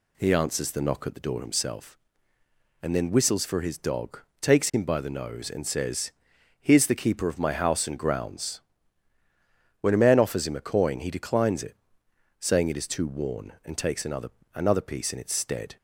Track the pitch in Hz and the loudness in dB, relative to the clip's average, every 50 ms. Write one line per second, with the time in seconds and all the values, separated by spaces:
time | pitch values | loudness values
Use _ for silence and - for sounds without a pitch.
0 | _ _ _ _ 104 95 92 85 80 76 - - 76 - - 73 71 73 69 - | _ _ _ _ 2 4 4 4 2 0 -2 -4 -6 -4 -4 -2 0 0 -2 -2
1 | - - - - - 76 64 58 62 57 - - - 64 57 52 - - - _ | -4 -10 -10 -6 -6 -6 -6 -6 -6 -4 -4 -4 -4 -4 -8 -10 -14 -20 -20 _
2 | _ _ _ _ _ _ _ _ _ _ _ _ _ _ _ _ - 85 87 87 | _ _ _ _ _ _ _ _ _ _ _ _ _ _ _ _ -4 0 0 0
3 | 87 85 95 127 131 - 113 95 - - 98 90 82 87 76 - - 80 65 60 | 0 4 2 4 4 4 0 0 -2 -2 -4 -2 -2 -4 -6 -4 -4 -4 -4 -4
4 | 58 - - - _ _ _ _ - - 139 147 - - - 117 90 85 82 73 | -6 -8 -14 -20 _ _ _ _ 4 4 6 6 4 0 -2 0 0 0 -2 -2
5 | 67 69 69 69 62 58 58 58 58 - - 73 73 - - 73 65 62 62 - | -2 -4 -6 -6 -8 -8 -10 -10 -10 -10 -10 -8 -8 -4 -2 -2 -2 -2 -4 -4
6 | - - _ _ _ _ _ _ _ _ _ _ _ - 143 147 - - 120 - | -6 -8 _ _ _ _ _ _ _ _ _ _ _ 6 8 8 8 4 0 0
7 | - 120 101 104 95 85 78 82 85 78 71 71 87 85 80 - - 80 73 65 | 2 0 0 2 -2 -2 -2 0 -2 -2 0 2 2 2 2 2 -2 -6 -6 -2
8 | - 78 71 65 58 50 50 - - - - - _ _ _ _ _ _ _ _ | 0 0 0 0 -4 -8 -10 -10 -10 -10 -10 -12 _ _ _ _ _ _ _ _
9 | _ _ _ _ _ _ _ _ _ _ _ _ _ _ _ _ - 101 101 104 | _ _ _ _ _ _ _ _ _ _ _ _ _ _ _ _ 2 2 4 6
10 | 117 123 127 127 113 - - 92 78 80 73 69 _ - - 104 92 76 67 64 | 8 8 8 8 6 4 2 -4 -4 -2 -6 -6 _ 0 2 2 2 2 0 -4
11 | 76 90 85 92 - - - 113 113 110 95 71 - 55 - _ _ _ _ _ | -6 -6 -6 -6 -4 -2 0 2 2 2 0 -2 -6 -12 -14 _ _ _ _ _
12 | _ _ _ _ _ _ _ _ - - 95 87 85 82 76 71 - - - - | _ _ _ _ _ _ _ _ -2 2 4 4 4 2 -2 -4 -6 -6 -4 -4
13 | 85 71 67 71 73 67 62 53 50 50 - _ _ - 80 - - 82 71 - | -4 -4 -4 -4 -4 -4 -4 -8 -10 -16 -18 _ _ -10 -8 -4 -4 -4 -4 -4
14 | - 80 71 67 58 62 _ _ _ _ _ 78 87 101 101 92 - - 78 67 | -6 -6 -6 -6 -8 -10 _ _ _ _ _ -2 2 2 2 2 0 -4 -8 -6
15 | - - - 64 - - - - - - 69 58 55 - - _ | -6 -6 -8 -8 -8 -6 -4 -4 -4 -4 -6 -6 -6 -10 -14 _